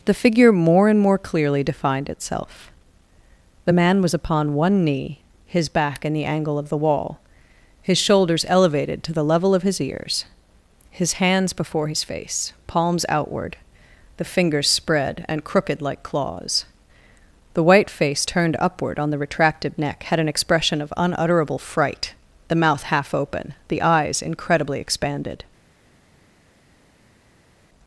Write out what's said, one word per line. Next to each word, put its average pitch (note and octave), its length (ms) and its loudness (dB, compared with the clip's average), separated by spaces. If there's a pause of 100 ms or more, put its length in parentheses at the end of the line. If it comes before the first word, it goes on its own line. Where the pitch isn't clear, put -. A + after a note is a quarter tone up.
The G#3 100 4
figure A#3 360 6
more F3+ 380 6
and G#3+ 100 4
more G3 200 4
clearly D3 440 0
defined C#3 460 -2
itself. - 640 -10 (920)
The F3 80 4
man F3 300 4
was E3+ 120 2
upon D3+ 400 0
one F#3 280 2
knee, C#3+ 380 -2 (260)
his E3 220 -2
back D3 380 -2
in D3+ 80 -2
the D3+ 100 -2
angle D3+ 340 -2
of D3 120 -8
the D#3 80 -2
wall, D3+ 420 -2 (640)
his F3+ 160 0
shoulders F3+ 500 2
elevated D3+ 560 2
to E3 100 -8
the D#3 120 0
level E3+ 280 2
of F#3 100 0
his F#3+ 180 -2
ears, - 420 -6 (680)
his - 240 -4
hands F#3+ 380 2
before D#3 360 -4
his D#3 160 -4
face, - 500 -8 (120)
palms E3+ 440 0
outward, C3+ 480 -4 (580)
the C#3+ 80 -8
fingers D3+ 460 0
spread C#3+ 580 -2
and D#3 160 -6
crooked E3 380 -2
like C#3 220 -8
claws; - 600 -6 (880)
the E3 100 2
white F#3+ 260 6
face D3 340 -2
turned E3+ 380 -2
upward - 400 -4
on D3+ 120 -2
the C#3+ 60 -4
retracted D3 600 0
neck D3 320 -4
had D#3+ 100 2
an D#3+ 80 0
expression D#3+ 540 -2
of D3 160 -10
unutterable E3 600 0
fright, - 560 -4 (340)
the E3 80 0
mouth D#3+ 260 2
half - 320 -4
open, C#3+ 400 -6 (140)
the - 140 -2
eyes D#3+ 380 0
incredibly D#3+ 580 -2
expanded. - 680 -6 (2500)